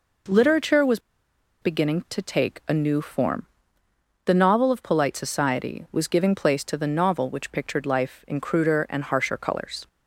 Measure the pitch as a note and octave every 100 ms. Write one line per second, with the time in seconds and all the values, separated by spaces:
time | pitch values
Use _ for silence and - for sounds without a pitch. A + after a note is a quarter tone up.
0 | _ _ - G3 C4 D#4 - D4 C#4 A3+
1 | _ _ _ _ _ _ F3+ D#3+ D3+ D#3+
2 | - - - D3+ B2+ - - D#3 D3 D3
3 | - - A2+ - - _ _ _ _ _
4 | _ _ - F3+ F#3 A3 C4 B3 - D#3+
5 | C#3 - C3+ - C#3 B2+ - - D#3+ D#3+
6 | D#3 F3 F#3+ G3 D#3 C#3+ - D3 D3+ D3+
7 | F#3 E3 C3 C#3 - - - D3 C#3 C3
8 | C3 - - D3 - E3+ D#3+ D#3 - C#3
9 | C#3+ C3+ - G#2+ - G1+ - - - _